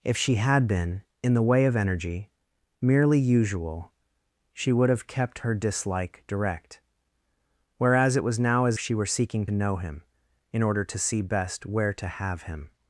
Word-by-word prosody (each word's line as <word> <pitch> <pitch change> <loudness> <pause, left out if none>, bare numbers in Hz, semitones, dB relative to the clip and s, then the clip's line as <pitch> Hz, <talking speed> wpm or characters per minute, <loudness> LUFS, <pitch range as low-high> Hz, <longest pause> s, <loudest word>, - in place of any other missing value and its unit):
If 120 -3 -1
she 130 0 +2
had 130 +4 +3
been, 90 -1 -3 0.2
in 125 0 +2
the 115 -1 +4
way 125 +3 +5
of 130 -3 +2
energy, 95 -2 -3 0.5
merely 140 +3 +5
usual 100 - 0 0.6
she 130 - 0
would 125 +1 +4
have 125 -3 0
kept 125 -2 -4
her 115 -2 -2
dislike 95 -4 -4
direct; 100 -4 -5 1.0
whereas 125 +1 +4
it 140 - +2
was 120 0 -1
now 120 +1 +3
as 115 -3 +1
she 120 - -2
were 105 -2 -1
seeking 110 -1 -1
know 100 -1 -1
him 85 -5 -10 0.5
in 115 0 0
order 105 -2 +1
to - - -8
see 110 -2 0
best 95 -1 -4
where 105 0 -1
to 100 - -9
"have" 90 -2 -6
him. 80 -5 -12
110 Hz, 170 wpm, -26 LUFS, 95-125 Hz, 1.0 s, way